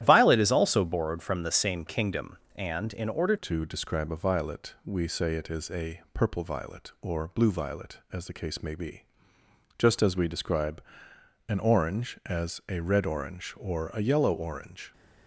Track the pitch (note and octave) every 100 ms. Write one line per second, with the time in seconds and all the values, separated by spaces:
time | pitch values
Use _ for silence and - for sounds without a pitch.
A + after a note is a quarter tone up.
0 | A2 F3 A#3+ A#2 G#2 C3 G3+ - F2 F2
1 | D#2+ E2+ - F2+ E2 - G#2 F2 D#2+ -
2 | G#2 E2 - - _ - F#2 E2 A2 -
3 | A2 A2 F3+ G#3+ - E2 D#2 - - D#2+
4 | D#2 D#2+ F#2+ F#2 D2+ - - - - F#2+
5 | E2+ - E2 D#2+ D#2+ D#2+ - F2+ E2 E2
6 | _ - A2+ - D#2+ C#2 - E2+ - _
7 | F#2+ D#2+ E2 - A2+ F2+ C#2+ C#2+ - -
8 | _ F#2 E2+ - E2 - D#2+ D#2 E2 -
9 | _ _ _ _ _ _ _ - A#2+ -
10 | G2+ F2+ E2+ E2+ - E2 D2+ D#2 - -
11 | - - _ _ - G2+ A2 A2 D#2+ G2+
12 | B2 - - F2 E2+ - - F2+ E2+ G2+
13 | F2+ D#2 C#2+ F2 - - G2 E2+ E2 A2
14 | G#2+ D3 B2 E2 E2 D2 - - - _
15 | _ -